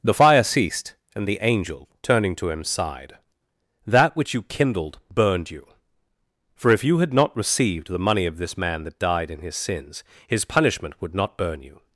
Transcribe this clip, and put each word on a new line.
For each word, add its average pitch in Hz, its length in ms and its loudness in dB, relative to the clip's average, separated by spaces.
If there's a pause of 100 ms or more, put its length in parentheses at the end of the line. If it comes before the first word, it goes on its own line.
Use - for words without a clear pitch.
The 107 120 4
fire 147 280 8
ceased, - 520 -2 (200)
and 101 120 -4
the 101 140 -2
angel, 101 460 -2 (140)
turning 104 360 2
to 90 120 -4
him, 80 140 -6
sighed, 71 540 -6 (680)
"That 127 300 4
which 156 180 -4
you 120 100 -2
kindled 98 560 -2 (140)
burned 95 380 0
you; 78 160 -18 (880)
for 120 160 4
if 110 120 4
you 165 160 2
had 165 140 0
not 143 220 2
received 101 520 -2
the 87 120 -4
money 101 260 2
of 82 120 -6
this 87 200 -8
man 85 260 -4
that 78 140 -12
died 85 320 -2
in 78 120 -12
his 82 140 -10
sins, 76 480 -8 (240)
his 113 180 -2
punishment 131 560 -2
would 85 120 -8
not 95 240 -2
burn 80 240 -6
you." 69 200 -20 (140)